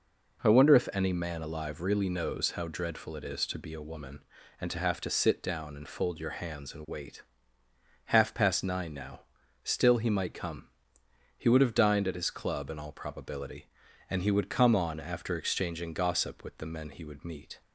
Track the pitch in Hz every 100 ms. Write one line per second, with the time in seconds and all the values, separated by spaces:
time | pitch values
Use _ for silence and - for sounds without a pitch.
0 | _ _ _ _ 110 117 147 131 - 98
1 | 95 87 87 85 78 80 78 78 92 104
2 | 98 87 78 57 - - 85 80 85 80
3 | - 78 71 71 - 82 80 78 76 78
4 | 69 71 _ - - _ 87 85 87 87
5 | - - 110 - - 85 76 73 73 -
6 | 92 80 80 - 85 76 69 76 78 78
7 | 69 - - _ _ _ _ _ _ _
8 | - 113 107 - 101 - 95 92 85 71
9 | 65 65 _ _ _ _ - - 123 120
10 | 113 101 92 - 85 80 - _ _ _
11 | _ _ _ _ 117 127 131 110 107 104
12 | 95 90 - - 95 76 73 76 76 -
13 | 76 76 71 71 67 71 - _ - -
14 | _ 92 98 101 95 - 123 104 85 78
15 | 78 87 - 85 - - 87 82 85 80
16 | 90 87 - - - - 80 80 78 -
17 | 78 71 85 76 - - _